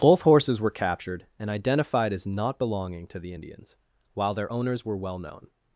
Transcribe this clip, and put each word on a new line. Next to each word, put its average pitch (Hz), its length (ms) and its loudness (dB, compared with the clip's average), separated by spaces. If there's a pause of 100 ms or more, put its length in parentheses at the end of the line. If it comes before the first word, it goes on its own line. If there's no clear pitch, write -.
Both 165 220 8
horses 143 360 6
were 107 120 0
captured 90 560 -4 (100)
and 104 100 -8
identified 113 640 0
as 92 140 -6
not 104 320 -2
belonging 92 520 -4
to 95 100 -12
the 90 160 -10
Indians, - 420 -16 (380)
while 104 200 -2
their 101 200 -4
owners 123 320 -2
were 107 100 -4
well 92 240 -6
known. 78 280 -14 (300)